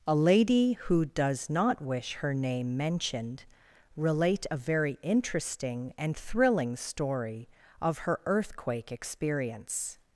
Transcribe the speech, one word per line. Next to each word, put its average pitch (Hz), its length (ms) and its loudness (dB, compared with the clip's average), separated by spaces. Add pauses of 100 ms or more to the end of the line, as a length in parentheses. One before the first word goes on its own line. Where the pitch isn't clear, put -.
A 156 80 4
lady 226 580 6
who 170 320 2
does 139 440 0
not 190 300 0
wish 131 360 -4
her 143 180 -2
name 127 420 -2
mentioned 131 680 -4 (520)
relate 160 540 2
a 160 80 -2
very 151 460 -2
interesting 143 920 -2
and 156 200 -4
thrilling 214 580 2
story 120 720 -6 (320)
of 160 200 -2
her - 260 -2
earthquake 156 680 -2
experience. 123 1080 -6 (160)